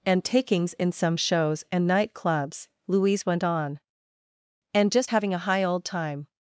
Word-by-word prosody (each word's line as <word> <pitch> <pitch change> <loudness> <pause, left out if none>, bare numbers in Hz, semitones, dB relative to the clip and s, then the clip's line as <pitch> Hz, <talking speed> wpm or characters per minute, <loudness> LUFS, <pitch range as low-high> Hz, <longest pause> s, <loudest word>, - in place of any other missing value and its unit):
and 185 -1 +2
takings 210 -9 +1
in 180 +1 -1
some 170 -1 0
shows 160 -2 +1
and 180 -1 +1
night 205 +5 +2
clubs," 160 -4 -3 0.2
Louise 195 +1 +2
went 175 0 0
on, 155 -4 -2 0.9
"and 205 0 +4
just 250 0 +2
having 210 -5 +1
a - - -2
high 190 +2 +1
old 180 0 -1
time." 150 -6 -6
180 Hz, 165 wpm, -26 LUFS, 165-195 Hz, 0.9 s, and